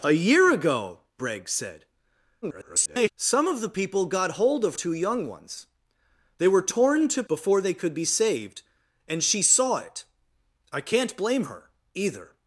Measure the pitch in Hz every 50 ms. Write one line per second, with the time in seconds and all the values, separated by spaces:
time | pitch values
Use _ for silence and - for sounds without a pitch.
0 | - 143 156 160 170 208 285 359 381 370 302 180 143 160 135 117 101 92 87 _
1 | _ _ _ - 127 123 110 101 87 - - - 120 98 82 78 _ _ _ _
2 | _ _ _ _ _ _ _ _ - 175 - - - - - - - - - 247
3 | 233 202 _ - - - - 262 302 370 330 240 220 202 - 190 196 185 190 196
4 | 185 160 196 185 185 175 143 156 214 262 294 285 214 175 143 - - 170 165 165
5 | 175 202 240 254 175 117 92 76 80 92 - - - _ _ _ _ _ _ _
6 | _ _ _ _ _ _ _ _ 170 190 190 190 185 - - 226 247 269 294 311
7 | 311 269 - 269 220 - 156 147 - 196 196 196 190 190 180 - - 170 147 156
8 | 165 - - - 220 220 175 117 104 95 _ - _ _ _ _ _ _ _ _
9 | _ - 160 165 156 - - 208 180 - - - 254 262 220 135 87 - _ -
10 | - _ _ _ _ _ _ _ _ _ _ _ _ _ - 139 - - 220 247
11 | 254 214 - - 190 226 254 277 185 120 101 87 - _ _ _ _ _ _ 185
12 | 202 190 127 98 87 - _ _ _